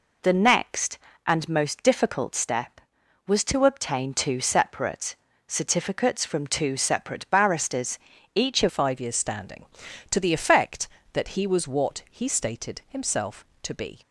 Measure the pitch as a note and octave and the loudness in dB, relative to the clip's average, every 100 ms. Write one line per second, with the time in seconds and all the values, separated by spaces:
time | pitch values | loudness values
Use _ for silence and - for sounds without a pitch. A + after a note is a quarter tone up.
0 | _ _ F#3 F#3 A3 A3+ - - - - | _ _ 2 4 6 4 2 -6 -6 -8
1 | - _ - E3 D#3 D#3 D3 - B3+ A#3+ | -20 _ 0 0 2 0 0 4 4 4
2 | - - B2 - - A#2 B2 - _ _ | 0 0 -4 -4 -2 -2 -4 -16 _ _
3 | _ _ - G#3 - C4+ C4+ C4+ - B2+ | _ _ -2 0 2 4 4 4 -4 -4
4 | C3+ C3+ - B2+ - F3+ - - A#2 - | -2 -2 -2 0 2 2 2 -2 -6 -4
5 | - - _ _ _ - D#3 F3 - F#3+ | -10 -10 _ _ _ -6 0 -2 -2 0
6 | B3+ - - D#3 C#3+ - D3 C3+ - D3 | 0 0 -4 -4 -2 -2 0 0 0 0
7 | - - - F#3+ G#3 D#3+ - C3 B2+ - | -2 -12 0 4 4 2 -2 -2 -4 -8
8 | _ - _ - C4 - F#3 - C3+ C3 | _ -20 _ 0 0 2 2 2 0 0
9 | A#2+ - - G#2 F#2 - - - - - | -4 -4 -4 -6 -10 -16 -18 -20 -18 -18
10 | - G3 F3+ D#3+ - E4 - - - - | -4 0 2 0 6 4 4 -8 -12 -12
11 | _ - - - G3 F#3 C#3 C#3 C3+ - | _ -6 -4 -4 0 0 0 -2 -4 -6
12 | _ - B3+ - A2 A#2 - - _ C4+ | _ -10 -6 -4 -4 -6 -10 -12 _ -8
13 | C4 B2 G2+ - _ _ - - D#2+ G#1+ | -4 -4 -4 -10 _ _ -12 -8 -10 -12
14 | _ | _